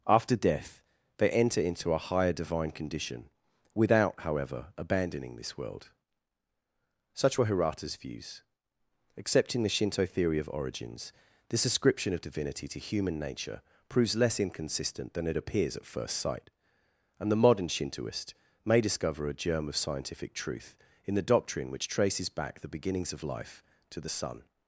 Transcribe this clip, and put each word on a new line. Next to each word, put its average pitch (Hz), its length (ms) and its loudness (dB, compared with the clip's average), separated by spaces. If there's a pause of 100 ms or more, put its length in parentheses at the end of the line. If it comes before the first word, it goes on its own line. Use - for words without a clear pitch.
After 113 280 6
death - 460 0 (360)
they 104 120 4
enter 117 320 4
into 85 320 0
a 80 40 2
higher 92 360 2
divine 80 380 -2
condition, 73 580 -8 (460)
without, 110 440 6
however, 67 580 -4
abandoning 80 600 -2
this - 200 -10
world... 52 340 -10 (1200)
Such - 260 2
were 123 80 4
Hirata's 82 500 0
views. - 460 -14 (760)
Accepting 120 460 4
the 104 80 2
Shinto 101 340 2
theory 85 340 2
of 76 120 -4
origins, 65 640 -8 (340)
this - 160 2
ascription - 480 4
of 85 80 -2
divinity 71 480 -6
to - 120 -10
human 92 380 0
nature 65 440 -6 (260)
proves 110 300 2
less 120 200 4
inconsistent 80 760 -4
than 85 120 -2
it 78 120 0
appears 76 400 -2
at - 80 -12
first - 320 -6
sight; - 320 -4 (680)
and 104 140 0
the 107 100 4
modern 101 280 6
Shintoist - 640 -6 (320)
may 113 160 6
discover 78 460 0
a 71 60 -4
germ 80 360 0
of - 80 -4
scientific - 560 -6
truth - 420 -8 (300)
in 98 80 -2
the 101 80 2
doctrine 82 480 2
which 67 180 -6
traces 98 400 0
back - 320 -6
the 78 160 -10
beginnings 90 380 -2
of 73 100 -10
life 62 400 -8 (240)
to - 140 -12
the 78 80 -10
Sun. 60 340 -6 (260)